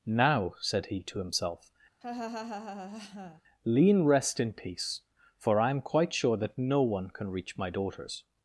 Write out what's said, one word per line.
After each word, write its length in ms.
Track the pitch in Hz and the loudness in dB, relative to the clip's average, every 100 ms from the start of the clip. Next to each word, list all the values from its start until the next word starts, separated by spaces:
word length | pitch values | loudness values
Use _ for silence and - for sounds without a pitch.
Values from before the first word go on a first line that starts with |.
"Now," 500 | 110 113 135 139 90 - | 0 2 4 4 0 -4
said 260 | - 101 - | -2 -2 -2
he 160 | 95 | -6
to 160 | - 104 | -6 -8
himself, 520 | 92 - 90 85 _ _ _ _ 247 240 226 233 233 208 214 202 190 214 208 202 185 156 _ _ | -4 -4 -4 -6 _ _ _ _ -12 -8 -8 -10 -10 -10 -10 -12 -12 -14 -14 -14 -16 -18 _ _
"lean 380 | 117 117 185 202 | 0 6 6 6
rest 380 | 151 139 - - | 6 4 2 -2
in 120 | 117 | -4
peace, 480 | - 95 87 - - _ _ _ _ | -4 -10 -8 -8 -10 _ _ _ _
for 200 | - 104 | 2 4
I 120 | 117 | 4
am 100 | 139 | 0
quite 320 | - 151 175 | 0 2 2
sure 240 | - 127 110 | 2 2 2
that 220 | 107 - | -2 -2
no 240 | 127 139 | 0 4
one 260 | 123 98 95 | 4 0 -4
can 220 | - 101 | -6 -4
reach 260 | 92 - - | -4 -6 -6
my 140 | 92 | -4
daughters." 540 | 98 98 - - - _ _ | -2 -4 -6 -12 -14 _ _